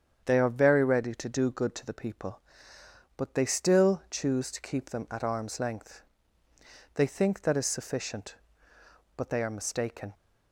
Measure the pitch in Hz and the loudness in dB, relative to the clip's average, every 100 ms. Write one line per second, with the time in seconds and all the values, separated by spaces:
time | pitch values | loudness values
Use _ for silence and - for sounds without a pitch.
0 | _ _ - 127 123 120 139 143 131 127 | _ _ 2 4 2 6 6 6 4 2
1 | 120 113 117 127 131 - 123 - - - | 0 -6 -4 0 0 0 -2 -2 -12 -8
2 | 117 - 95 - _ - - - - - | -10 -8 -10 -10 _ -20 -20 -20 -20 -20
3 | _ - 135 131 131 - 180 185 190 190 | _ -10 -4 -2 0 0 4 6 6 4
4 | - - 139 131 127 - - 135 - 117 | -4 -4 0 0 -2 -10 -6 -6 -4 -8
5 | 110 113 117 113 110 - 123 110 - - | -8 -4 -4 -4 -6 -6 -6 -6 -14 -20
6 | _ _ _ _ _ _ - - - - | _ _ _ _ _ _ -20 -20 -12 -2
7 | 139 - 196 196 - 143 - - - 123 | -2 2 0 0 0 0 -2 -6 -6 -6
8 | - 113 - - _ _ _ - - _ | -6 -10 -12 -20 _ _ _ -20 -20 _
9 | _ - 127 120 113 107 - - 117 - | _ -10 -4 -2 -2 -4 -6 -4 -4 -6
10 | 101 - _ _ _ | -14 -14 _ _ _